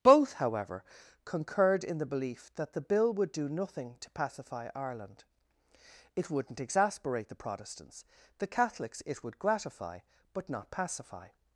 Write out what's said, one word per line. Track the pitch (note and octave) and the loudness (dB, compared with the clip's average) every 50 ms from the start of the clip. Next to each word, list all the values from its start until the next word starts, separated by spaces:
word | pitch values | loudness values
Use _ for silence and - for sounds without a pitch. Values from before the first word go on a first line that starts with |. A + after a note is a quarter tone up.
| _ | _
Both, | B3 C#4 D4+ C#4+ - - | 12 10 10 10 2 0
however, | - C#3+ A#2 A2+ G#2+ G2+ - F2+ F#2 - - - - - - - _ _ | 0 0 0 0 0 -2 -4 -6 -10 -10 -14 -20 -20 -20 -20 -20 _ _
concurred | - - E3 D3+ - - - F#3+ F#3+ G3 F#3+ F#3 | -6 -4 -4 -4 -2 2 4 6 6 4 2 0
in | - E3+ D#3 | -4 -4 -4
the | D#3 | -2
belief | C#3 C#3+ C3+ C3+ B2+ A#2+ - - - _ | -2 -2 -2 -2 -4 -6 -10 -16 -14 _
that | - D#3 - - | -8 -8 -4 -6
the | E3+ | -8
Bill | C#3+ _ G3+ G#3 A3 A#3 A3 | -2 _ 2 4 4 2 2
would | G3 G3 D#3 | 0 -2 -2
do | - D#3 D3 | -2 -4 -4
nothing | C#3 D3+ E3+ G3 F#3+ - - B2+ A#2+ A#2+ - | -2 -2 -4 -4 -4 -6 -10 -10 -10 -12 -16
to | - - | -20 -14
pacify | _ - D3+ C3+ - - B2+ - - A#2+ A#2 - - | _ -4 -4 -4 -4 -12 -14 -10 -10 -8 -8 -8 -8
Ireland: | C3+ C3+ C3 B2 A2+ G#2 G2 G2+ - - _ _ _ _ _ _ _ _ _ _ _ - - - - - _ _ | -6 -6 -6 -6 -8 -12 -14 -16 -20 -20 _ _ _ _ _ _ _ _ _ _ _ -20 -20 -20 -20 -20 _ _
it | F3+ F3 - | -4 -2 0
wouldn't | D#3 C#3 C3 - A#2+ - | -2 -2 -2 -4 -8 -8
exasperate | C3 - - F#3+ G3+ G#3 - - - C#3+ B2+ A#2 G#2+ _ | -8 0 4 4 4 4 2 -4 -4 -2 -2 -2 -2 _
the | G#2 | -14
Protestants, | _ - A2+ G2+ G2 G#2+ - - - D#2+ - - - - _ _ - - _ _ _ | _ -6 -6 -6 -6 -8 -14 -14 -16 -16 -18 -18 -20 -20 _ _ -20 -20 _ _ _
the | G3+ | -8
Catholics | G3 - - B3 A3+ - - - - - - - | -4 0 0 0 0 0 -8 -8 -8 -8 -10 -8
it | - C#3 - - | -8 -8 -6 -8
would | A#2+ A2 _ | -12 -10 _
gratify | - G3+ A3 G#3 - B2+ - - G2 E2+ F2 F2+ _ _ _ _ _ _ _ | 0 0 0 0 -4 -10 -10 -8 -10 -10 -10 -12 _ _ _ _ _ _ _
but | F#3+ F3+ - | -8 -6 -6
not | C3+ G#2 G#2 _ | -8 -8 -8 _
pacify. | - - F#3 E3 - - B2+ - - F2+ F2+ G2 _ _ _ _ _ | -6 -4 -4 -4 -6 -10 -12 -14 -14 -16 -16 -18 _ _ _ _ _